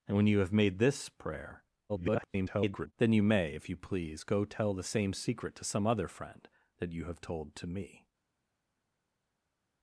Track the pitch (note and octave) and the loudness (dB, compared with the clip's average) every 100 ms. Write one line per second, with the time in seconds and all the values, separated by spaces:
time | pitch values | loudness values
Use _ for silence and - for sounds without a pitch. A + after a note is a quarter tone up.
0 | - G2+ G#2 G#2 F#2 G#2 G#2 F#2 B2 C#3 | 2 4 6 4 4 4 4 4 2 2
1 | - _ - D2 - - _ _ _ G2+ | -12 _ -8 -8 -12 -16 _ _ _ -4
2 | F2+ A2 - G2 F#2 G#2 G2+ G2 - _ | 0 0 0 -2 0 2 0 0 -10 _
3 | A#2 A2 G#2 G#2+ D#2 D#2 - F2+ - G2 | 4 6 6 4 2 -4 -8 -10 -4 -4
4 | E2 D#2 - G2+ G#2 - G#2+ F#2+ F2 A2+ | -4 -8 -2 0 0 -2 -2 -2 -2 -2
5 | G2+ F#2+ - A#2 E2+ - - A2 G#2 A2+ | -2 -2 -4 -4 -8 -10 -6 0 0 0
6 | D#2+ - D2+ - - _ _ _ F2 E2 | -2 -8 -16 -16 -20 _ _ _ -8 -6
7 | D#2+ E2+ - E2 D2+ - F2 F#2 - - | -8 -10 -8 -8 -8 -10 -8 -8 -10 -16
8 | _ _ _ _ _ _ _ _ _ _ | _ _ _ _ _ _ _ _ _ _
9 | _ _ _ _ _ _ _ _ | _ _ _ _ _ _ _ _